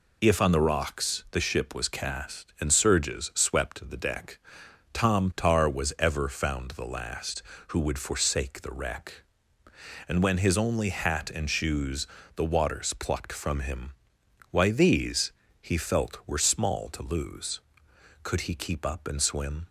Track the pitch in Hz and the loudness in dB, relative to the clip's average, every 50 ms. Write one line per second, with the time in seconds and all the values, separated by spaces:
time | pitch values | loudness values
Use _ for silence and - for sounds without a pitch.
0 | _ _ _ _ 113 110 92 - 98 92 87 78 78 78 76 71 69 - - - | _ _ _ _ 4 4 6 6 4 4 6 6 4 4 2 0 -2 -6 -6 -4
1 | - - - - - - - 90 - - - 76 65 - - 64 62 - - - | -4 -4 -4 -6 -8 -4 -2 -2 -2 0 0 -2 -2 -2 -6 -6 -4 -4 -4 -4
2 | - 69 69 - 71 - - - - _ _ - - 76 - - - 107 95 85 | -6 -4 -4 -6 -8 -10 -12 -16 -16 _ _ -6 2 4 4 6 8 6 6 6
3 | 71 - - 57 - - _ - - - - 78 62 - - - - 65 65 62 | 4 0 -6 -8 -10 -6 _ 0 0 2 2 0 0 0 -6 -14 -12 -12 -10 -6
4 | - 69 64 - - - - _ _ - - - - - - _ _ _ - - | -4 -4 -4 -6 -10 -14 -18 _ _ -20 -20 -20 -20 -20 -20 _ _ _ -2 2
5 | 117 113 107 98 95 92 - - - 85 82 80 78 76 67 67 67 69 71 - | 2 4 4 4 2 0 -2 2 4 6 6 6 6 4 2 0 -2 -2 0 2
6 | 78 82 73 71 71 69 - - - 71 67 62 62 64 - - 62 58 64 64 | 2 2 2 2 -2 -2 -2 -2 -2 -2 -2 -4 -8 -10 -10 -10 -8 -8 -8 -8
7 | 60 58 - - - - - - - - - - - - - 85 76 76 71 69 | -8 -8 -10 -8 -8 -8 -10 -10 -12 -14 -20 -20 -12 -2 0 0 2 0 -2 -2
8 | - - 69 - - - - 76 69 67 - - - 67 62 67 67 62 57 - | -4 -6 -2 0 0 0 2 0 -2 -4 -8 -12 -10 -10 -8 -6 -6 -6 -6 -8
9 | - - - - _ _ _ _ _ _ _ _ _ - _ - - - - - | -12 -16 -18 -18 _ _ _ _ _ _ _ _ _ -20 _ -20 -18 -16 -16 -16
10 | - - 82 90 92 95 92 90 98 101 85 104 110 117 117 113 107 95 - - | -6 -2 2 4 4 4 4 4 4 4 4 4 2 0 0 0 0 -2 -2 0
11 | - 87 80 76 - - - 80 76 73 - - 87 80 76 71 69 67 67 - | 0 0 0 0 -4 -6 -6 -6 -4 -2 -2 0 0 0 0 0 -2 -4 -4 -6
12 | - - - - - - _ - 80 80 82 80 78 71 65 - - - - - | -8 -10 -12 -20 -20 -16 _ -4 -2 0 2 2 2 0 -2 -4 -6 -6 -6 -6
13 | - - 71 - - - - - - 80 73 71 67 67 65 62 62 65 - _ | -4 -4 -4 -4 -6 -12 -12 -6 -4 -4 -2 -2 -2 -4 -6 -6 -8 -12 -16 _
14 | _ _ _ _ _ _ _ _ - _ - 87 92 104 110 123 175 185 - 76 | _ _ _ _ _ _ _ _ -20 _ 2 4 4 4 6 6 6 6 6 4
15 | 62 60 58 - - - _ _ _ _ _ _ - - 87 85 - - 92 80 | 2 -2 -2 -2 -2 -2 _ _ _ _ _ _ -4 -2 -2 -2 0 2 2 0
16 | 64 - - - - - - 78 - - - - 110 98 - - 52 55 - - | 0 0 -6 -14 -8 -6 -2 2 2 2 2 2 0 -2 -2 -4 -6 -10 -10 -10
17 | - 65 85 85 71 50 - - - - - - _ _ _ _ _ _ _ _ | -6 -2 -2 -2 -2 -4 -8 -10 -8 -8 -10 -10 _ _ _ _ _ _ _ _
18 | - - - _ - - - 87 - - 87 - - - 87 76 - 73 82 - | -20 -20 -20 _ -4 -2 -2 -2 -2 -4 -4 -4 -2 -4 -4 -2 -2 -4 -4 -4
19 | - - 73 71 - - - 73 71 71 76 78 85 - | -6 -6 -2 -2 -2 -2 0 -2 -4 -4 -6 -8 -8 -10